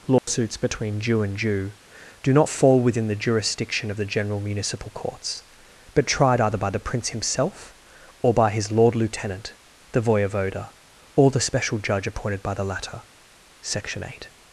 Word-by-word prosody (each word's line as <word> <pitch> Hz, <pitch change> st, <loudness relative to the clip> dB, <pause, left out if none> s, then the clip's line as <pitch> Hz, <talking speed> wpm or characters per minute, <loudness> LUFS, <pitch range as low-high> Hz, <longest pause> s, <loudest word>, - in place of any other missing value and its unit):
Lawsuits 125 Hz, -3 st, +1 dB
between 110 Hz, -4 st, -3 dB
Jew 115 Hz, 0 st, +1 dB
and 100 Hz, -1 st, -4 dB
Jew 100 Hz, -2 st, -2 dB, 0.5 s
do 135 Hz, -, +3 dB
not 150 Hz, +2 st, +6 dB
fall 130 Hz, -3 st, +6 dB
within 120 Hz, -3 st, +1 dB
the 105 Hz, -, -1 dB
jurisdiction 110 Hz, 0 st, 0 dB
of 100 Hz, -, -6 dB
the 105 Hz, -, -3 dB
general 105 Hz, 0 st, -2 dB
municipal 100 Hz, -1 st, -5 dB
courts, -, -, -7 dB, 0.5 s
but -, -, +3 dB
tried 125 Hz, -3 st, +4 dB
either 110 Hz, +1 st, +2 dB
by 100 Hz, 0 st, -2 dB
the -, -, -3 dB
prince 120 Hz, -4 st, -3 dB
himself 110 Hz, -3 st, -2 dB, 0.5 s
or 120 Hz, -, +5 dB
by 110 Hz, -2 st, +4 dB
his 110 Hz, 0 st, -3 dB
lord 115 Hz, +2 st, +5 dB
lieutenant, 110 Hz, -3 st, -4 dB, 0.4 s
the 130 Hz, -, +2 dB
voyevoda, 100 Hz, -3 st, 0 dB, 0.5 s
or 135 Hz, -2 st, +7 dB
the 135 Hz, -, 0 dB
special 120 Hz, -2 st, 0 dB
judge 100 Hz, -2 st, -1 dB
appointed 100 Hz, -2 st, -6 dB
by 100 Hz, -, -3 dB
the 100 Hz, -, -4 dB
latter 95 Hz, -1 st, -7 dB, 0.6 s
(section -, -, -5 dB
eight). -, -, -13 dB
110 Hz, 165 wpm, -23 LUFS, 100-120 Hz, 0.6 s, or